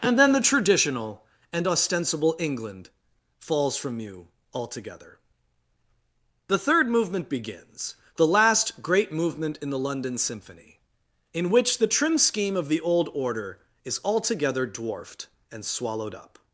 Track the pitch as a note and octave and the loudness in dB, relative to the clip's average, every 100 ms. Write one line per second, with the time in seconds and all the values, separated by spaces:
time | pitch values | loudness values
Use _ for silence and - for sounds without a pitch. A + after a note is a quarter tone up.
0 | B3 A#3+ C#4 C4+ - C#4 G3 F#3 D3+ B2+ | 4 6 6 6 4 4 4 4 4 0
1 | A2 G#2 _ _ _ E3+ F3+ E3 - F3 | -6 -8 _ _ _ -2 0 0 0 0
2 | F3 D#3 D#3 D#3+ D#3+ B2+ A2 F#2+ F2 _ | -2 2 2 2 -4 -4 -8 -12 -18 _
3 | _ _ _ _ - D3+ C#3+ - C#3 A#2 | _ _ _ _ -2 0 0 -2 -6 -6
4 | A2 F#2 E2+ _ _ C3 A#2 B2 G2+ E2+ | -8 -14 -20 _ _ -8 -6 -8 -12 -14
5 | E2 - _ _ _ _ _ _ _ _ | -20 -20 _ _ _ _ _ _ _ _
6 | _ _ _ _ - F#3+ - E4 B3+ A#3 | _ _ _ _ -4 -2 2 2 4 2
7 | G3+ F#3 C#3+ C3 G#2+ F2+ - - - - | 2 -4 -4 -6 -6 -12 -16 -14 -14 -14
8 | _ - D#3+ G3 A3 G#3+ - - C3+ F#3 | _ 2 4 6 4 2 -2 -6 0 0
9 | A3 D#3+ E3+ C#3 D#3 D3+ C#3+ C3+ C3+ C#3 | 2 -2 -2 -2 -6 -6 -6 -4 -4 -4
10 | B2+ A#2+ - A2 - E2+ - _ _ _ | -4 -4 -6 -6 -14 -20 -20 _ _ _
11 | _ _ _ E3 F3 A3+ B3 - A3 - | _ _ _ -4 4 4 4 0 2 2
12 | D#4 D#4+ - G#3+ G3+ F#3+ D3 D#3 E3 F3 | 2 4 2 0 -2 -2 0 0 2 2
13 | E3 D3 B2+ A2 G2 F#2 _ _ C3 - | 2 -2 -2 -4 -6 -14 _ _ -10 -4
14 | F#3+ G#3+ G3 G3+ C#3+ B2+ B2+ G2+ A2+ F#2+ | 0 0 0 0 0 0 -4 -4 -6 -6
15 | E2+ - - _ _ A2+ G2+ - A#2+ A2 | -10 -16 -20 _ _ -12 -8 -4 -4 -4
16 | G#2+ F2 E2+ - _ | -6 -10 -18 -20 _